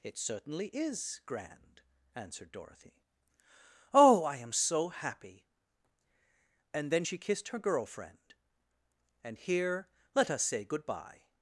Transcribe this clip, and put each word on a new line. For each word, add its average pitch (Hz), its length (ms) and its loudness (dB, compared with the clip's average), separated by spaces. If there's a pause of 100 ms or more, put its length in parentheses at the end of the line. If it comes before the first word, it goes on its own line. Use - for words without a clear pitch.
"It - 160 -10
certainly 151 500 -6
is 294 580 -6
grand," - 560 -10 (340)
answered 92 360 -12
Dorothy. - 520 -18 (920)
"Oh, 254 300 10
I 143 140 -4
am 120 160 -10
so 170 360 2
happy!" 101 580 -10 (1300)
and 147 180 -2
then 170 140 2
she 175 140 -4
kissed - 320 -4
her 240 100 -6
girl 160 260 0
friend; 87 340 -14 (1040)
and 113 160 -10
here 180 520 -2 (240)
let 269 160 2
us 139 140 -2
say 107 220 -2
good 151 200 -4
bye. - 420 -10 (140)